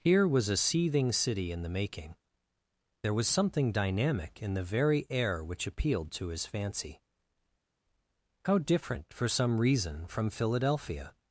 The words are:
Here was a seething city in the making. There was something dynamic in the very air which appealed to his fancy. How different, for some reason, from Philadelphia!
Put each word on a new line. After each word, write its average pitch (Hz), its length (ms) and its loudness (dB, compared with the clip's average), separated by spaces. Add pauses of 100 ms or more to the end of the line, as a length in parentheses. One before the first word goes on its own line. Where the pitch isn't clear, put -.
Here 190 240 6
was 127 220 4
a 98 80 2
seething 147 540 2
city 98 400 0
in 85 100 -4
the 85 80 -4
making. 87 460 -4 (880)
There 107 100 0
was 110 140 0
something 156 460 2
dynamic 101 680 0
in 101 120 -4
the 95 100 -2
very 139 460 0
air 104 340 -2
which 82 240 -6
appealed 90 460 -2
to 90 160 -6
his 82 160 -6
fancy. 101 560 -6 (1400)
How 196 140 2
different, 151 560 -2
for 120 160 -2
some 120 320 2
reason, 87 440 2
from 110 240 -2
Philadelphia! 120 840 -2 (180)